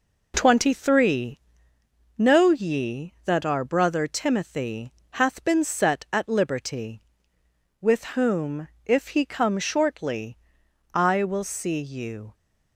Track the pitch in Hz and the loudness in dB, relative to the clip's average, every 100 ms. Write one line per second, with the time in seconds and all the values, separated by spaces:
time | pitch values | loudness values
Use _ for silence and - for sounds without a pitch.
0 | _ _ _ - 262 240 277 254 - 277 | _ _ _ 2 4 4 2 0 2 4
1 | 233 135 120 135 _ _ _ _ _ _ | 4 0 -4 -12 _ _ _ _ _ _
2 | _ - 226 302 359 294 185 143 120 123 | _ 0 4 6 6 4 0 -2 -2 -4
3 | 165 _ - 170 156 143 131 170 180 165 | -10 _ -2 0 0 -2 0 2 2 2
4 | 151 - 294 233 - 151 120 110 117 _ | -4 -2 -2 -2 -2 -6 -6 -6 -12 _
5 | _ - 262 - - 330 311 - 175 147 | _ -2 -2 0 0 0 0 2 2 2
6 | - 214 - 220 185 131 - 131 110 113 | -2 -4 0 0 0 -2 -6 -10 -10 -12
7 | _ _ _ _ _ _ _ _ 208 233 | _ _ _ _ _ _ _ _ 0 0
8 | - 254 247 185 151 147 160 _ - 262 | -2 -2 0 0 -2 -6 -10 _ -2 -2
9 | - 302 277 - 226 196 - 294 311 - | 0 -4 -4 0 0 0 -2 0 0 -2
10 | 147 117 110 - _ _ _ _ _ 170 | -6 -6 -8 -14 _ _ _ _ _ 0
11 | 180 196 196 196 196 - 180 156 139 135 | 2 2 -2 -4 -6 -8 -4 -4 -6 -8
12 | 117 110 107 _ _ _ _ | -8 -10 -14 _ _ _ _